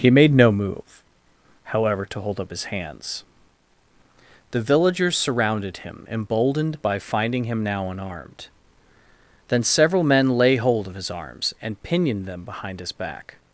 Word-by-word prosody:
He 125 - +8
made 145 +4 +8
no 120 -4 +8
move, 100 -2 -3 0.8
however, 105 -2 -1
to 105 - -9
hold 100 0 -6
up - - -7
his - - -6
hands. - - -8 1.3
The 120 - -2
villagers 180 - +3
surrounded 110 -7 0
him, - - -15
emboldened 135 +8 -1
by 100 -1 0
finding 115 +5 -2
him 115 -1 -3
now 100 -3 -3
unarmed. 95 -6 -12 1.0
Then 120 -1 +2
several 160 - +4
men 135 -3 +5
lay 125 +1 +5
hold 115 -5 0
of 95 - -13
his 95 -1 -6
arms 80 -9 -5
and 110 -2 -8
pinioned 140 - -1
them 90 -2 -11
behind 95 -2 -10
his 90 - -7
back. - - -11
110 Hz, 150 wpm, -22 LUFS, 100-135 Hz, 1.3 s, He